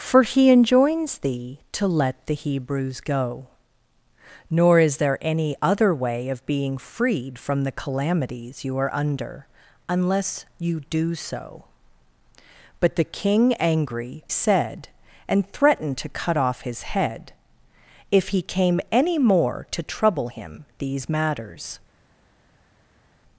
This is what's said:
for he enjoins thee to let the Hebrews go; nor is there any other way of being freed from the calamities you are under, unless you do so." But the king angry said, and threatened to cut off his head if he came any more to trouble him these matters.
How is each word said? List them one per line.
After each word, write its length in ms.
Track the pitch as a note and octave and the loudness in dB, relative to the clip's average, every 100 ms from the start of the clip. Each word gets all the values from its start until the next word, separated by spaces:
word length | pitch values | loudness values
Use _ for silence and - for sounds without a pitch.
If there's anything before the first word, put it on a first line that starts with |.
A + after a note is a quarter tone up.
for 220 | - B3+ | 6 4
he 260 | A#3 C4+ C4 | 6 6 8
enjoins 680 | B3 A#3 B3+ C#4+ D#4+ D#4 - | 8 6 4 4 2 -4 -4
thee 420 | C#3+ B2 B2 C3 _ | -4 -4 -8 -14 _
to 140 | - | -4
let 400 | G3 D#3+ C3 - | 0 2 0 -2
the 80 | - | -6
Hebrews 680 | D3+ D3 C#3 B2 C#3 C3 B2+ | -4 -2 -4 -4 -4 -4 -6
go; 440 | - C#3 B2 B2 C3 _ _ _ _ _ _ _ - - _ | -4 -2 -2 -6 -14 _ _ _ _ _ _ _ -20 -20 _
nor 300 | D#3+ F3 E3+ | 4 6 6
is 180 | D#3+ C#3 | 4 2
there 220 | C#3+ C3+ | -2 0
any 340 | D#3+ D#3+ D#3 C#3 | -2 -2 -2 0
other 320 | D#3 G3 G#3+ | 0 2 2
way 340 | D3 B2 A#2+ B2+ | 2 -2 -4 -4
of 180 | B2+ - | -6 -4
being 320 | C#3+ C#3 C3+ | -2 -2 -6
freed 580 | - - B3+ E3+ C3 B2+ | -10 -4 -2 0 -4 -10
from 280 | - C#3 | -4 -2
the 60 | C3+ | -2
calamities 960 | - - C3+ D3 F3+ B2+ B2 A#2+ C3+ | -4 -6 -2 0 0 -2 -6 -12 -10
you 140 | C3+ C3 | -6 -2
are 140 | C3+ | -2
under, 520 | D3 D3 C#3 A#2 A#2 - _ - _ - | -2 -2 -4 -6 -10 -18 _ -20 _ -4
unless 580 | F3+ F3+ G3 - - - _ | -2 0 0 -2 -10 -16 _
you 240 | E3+ E3 D3 | -4 -4 -4
do 240 | D#3+ E3 | -2 -2
so." 520 | E3 - A#2+ - - - _ _ _ _ _ _ - - - - _ | -4 -8 -10 -10 -18 -20 _ _ _ _ _ _ -20 -20 -20 -20 _
But 160 | E3+ | 0
the 100 | - | 2
king 480 | D#3 - G3+ G#3 B3 | -2 -2 0 4 4
angry 720 | - E3+ D#3+ D3 A#2 A#2+ D3+ - | 2 2 2 0 -4 -8 -12 -8
said, 640 | - - F#3+ A2+ A#2 - _ _ - - | -2 2 2 0 -8 -16 _ _ -20 -2
and 240 | G3 F#3+ | 0 0
threatened 460 | - D4 - D3+ C3 | 2 2 2 -2 -6
to 100 | - | -8
cut 300 | - - D#3 | -6 -2 0
off 240 | C3 B2 | 0 -2
his 220 | B2+ A#2 | -8 -8
head 480 | - G3+ C#3 A#2 - - _ _ _ _ _ - - | -4 -2 -2 -4 -14 -20 _ _ _ _ _ -20 2
if 160 | G3 - | 2 2
he 140 | F#3+ | -4
came 380 | - F#3+ F3+ F3 - | -2 0 2 2 2
any 260 | A#3 E4+ E4 | 0 2 2
more 480 | B3 F#3 B2 G2 - | 4 4 2 -2 -8
to 100 | - | -8
trouble 460 | - - G#3+ D#3+ | -8 0 0 2
him 400 | A#2+ - D#2+ D3+ D3 _ | -6 -8 -14 -16 -18 _
these 320 | C#3 C3+ C3+ | -6 -4 -2
matters. 680 | D#3 D#3 C#3+ A2+ - - - _ _ _ _ _ _ _ _ _ _ _ _ _ _ _ | -2 0 -4 -8 -14 -16 -16 _ _ _ _ _ _ _ _ _ _ _ _ _ _ _